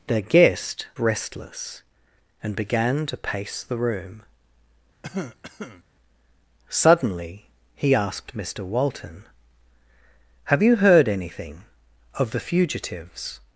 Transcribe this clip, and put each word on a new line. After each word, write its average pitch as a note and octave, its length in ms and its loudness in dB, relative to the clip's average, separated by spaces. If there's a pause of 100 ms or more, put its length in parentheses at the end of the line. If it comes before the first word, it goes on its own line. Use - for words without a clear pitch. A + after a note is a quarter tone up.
Their A2+ 140 0
guest G#2 640 4 (120)
restless - 840 -4 (600)
and G#2 120 -4
began A#2+ 520 0
to - 100 -6
pace - 480 -8
the B2 120 -6
room. G#2+ 460 -4 (2500)
Suddenly G2 840 2 (240)
he C#3 200 2
asked G#2 400 -4
Mister G2+ 300 -8
Walton, G2 600 -4 (1200)
"Have D3+ 180 2
you A#3 140 6
heard F3 320 6
anything F2 560 -8 (500)
of A#2+ 160 -2
the A#2+ 100 -2
fugitives?" - 1000 -4 (140)